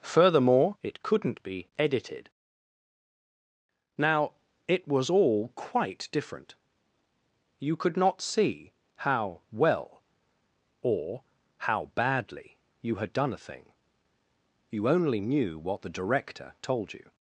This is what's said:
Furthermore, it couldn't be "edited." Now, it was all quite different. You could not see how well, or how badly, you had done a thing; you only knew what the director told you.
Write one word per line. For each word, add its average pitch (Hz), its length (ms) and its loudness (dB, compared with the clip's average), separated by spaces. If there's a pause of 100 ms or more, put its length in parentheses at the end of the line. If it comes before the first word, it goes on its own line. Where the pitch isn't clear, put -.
Furthermore, 160 800 4
it - 200 -10
couldn't 208 400 0
be 95 240 -8 (100)
"edited." 123 520 -2 (1700)
Now, 151 360 2 (340)
it 185 200 0
was 143 220 2
all 127 460 4
quite - 560 -6
different. 71 440 -8 (1040)
You 151 160 -2
could 165 200 -2
not 185 260 2
see 95 520 -2 (240)
how 110 440 -2 (100)
well, 110 500 0 (800)
or 101 420 -2 (340)
how 95 380 -4
badly, 120 640 -4 (240)
you 113 140 -2
had 104 180 -6
done 135 200 0
a 87 40 -8
thing; - 280 -18 (1040)
you 107 200 -2
only 151 320 2
knew 104 380 -2
what 90 240 -6
the 90 80 -10
director 95 720 -4
told 117 320 -4
you. - 160 -18 (240)